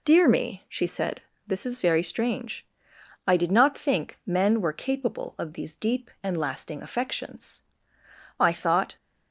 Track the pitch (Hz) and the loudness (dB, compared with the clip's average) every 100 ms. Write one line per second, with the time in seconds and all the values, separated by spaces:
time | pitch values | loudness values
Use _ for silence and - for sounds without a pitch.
0 | - 330 330 156 - 185 _ - 175 - | 6 6 6 4 0 -8 _ -4 -2 0
1 | - - _ _ - 190 254 240 175 160 | -4 -6 _ _ -4 -2 -2 0 2 2
2 | - - 240 185 - - _ _ _ - | 0 -2 -2 -2 -8 -12 _ _ _ -20
3 | - - - 185 165 202 285 285 - 190 | -20 -8 0 2 4 4 4 2 0 0
4 | 143 - - 180 196 226 175 - - 277 | -2 -10 -2 2 2 2 0 -4 -4 -2
5 | 262 - - - 165 156 151 - 214 247 | -2 -4 -8 -6 -8 -6 -8 -2 -2 -2
6 | - _ 196 170 143 - - 151 - - | -6 _ -4 -2 -2 -4 -6 -8 -4 -4
7 | 262 - - - - - _ _ _ _ | -4 -6 -8 -6 -6 -6 _ _ _ _
8 | _ - - _ 175 170 175 175 202 - | _ -20 -20 _ 0 2 2 2 0 -10
9 | _ _ _ | _ _ _